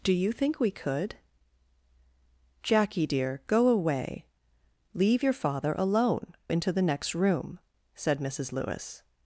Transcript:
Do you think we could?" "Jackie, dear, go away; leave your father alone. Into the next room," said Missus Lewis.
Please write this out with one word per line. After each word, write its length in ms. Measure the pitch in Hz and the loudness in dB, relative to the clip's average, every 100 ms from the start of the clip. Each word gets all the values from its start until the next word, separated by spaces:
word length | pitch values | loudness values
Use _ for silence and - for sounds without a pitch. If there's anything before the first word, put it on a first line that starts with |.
Do 100 | - | 2
you 180 | 180 190 | 2 0
think 280 | 233 277 311 | 0 -2 2
we 120 | 233 | -2
could?" 460 | - 143 139 202 - _ _ _ _ _ _ _ _ _ _ _ _ _ _ | -2 -4 -2 -4 -8 _ _ _ _ _ _ _ _ _ _ _ _ _ _
"Jackie, 420 | - 214 208 - | 2 2 2 0
dear, 380 | 156 139 131 135 - | 0 0 -2 -6 0
go 200 | 220 247 | 2 4
away; 560 | 226 165 135 - - _ _ _ _ _ _ _ | 4 2 -2 -4 -10 _ _ _ _ _ _ _
leave 280 | 165 202 247 | 0 2 4
your 120 | 269 | 2
father 420 | 262 151 139 147 - | 0 -2 -2 -2 -2
alone. 580 | 190 208 240 151 - - - | 0 2 2 0 -6 -18 -4
Into 240 | 165 185 | -2 0
the 100 | 180 | 2
next 320 | 180 147 - | 0 0 -4
room," 460 | 170 196 165 - 180 _ _ _ | 0 2 2 -4 -14 _ _ _
said 280 | - - 143 | -6 -2 -2
Missus 320 | 135 - 131 | -2 -6 -6
Lewis. 500 | 131 - - - - _ _ | -6 -4 -6 -10 -18 _ _